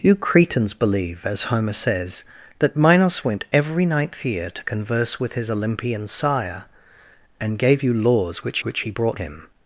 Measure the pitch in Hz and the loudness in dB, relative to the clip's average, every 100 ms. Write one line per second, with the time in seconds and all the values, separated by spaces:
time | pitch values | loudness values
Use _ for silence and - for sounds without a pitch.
0 | 190 196 - 175 170 - 107 - 110 98 | 6 4 6 4 6 2 -2 0 0 0
1 | 87 85 98 104 - 117 107 101 - 92 | -2 -6 -6 -6 -2 0 0 -2 -2 -2
2 | 90 - - - - _ 143 151 156 180 | -4 -10 -12 -20 -20 _ 0 4 6 6
3 | 185 - 127 101 - 143 151 160 180 151 | 4 0 -2 -4 0 0 0 0 0 0
4 | 147 - 135 95 87 - - 107 107 117 | -2 -4 -4 -4 -6 -10 -6 -6 -2 -2
5 | 117 - 123 123 113 107 110 110 123 107 | -2 -4 -4 -4 -4 -2 -2 -4 -4 -6
6 | 104 - 147 135 92 90 - _ _ - | -4 -2 0 -2 -4 -10 -16 _ _ -20
7 | - _ _ _ 110 107 127 139 127 117 | -20 _ _ _ -6 0 2 2 2 2
8 | 113 120 87 87 127 - 127 - - - | 2 2 0 -6 -6 -6 -6 -6 -6 -2
9 | 113 110 82 76 - _ | -2 -2 -10 -12 -20 _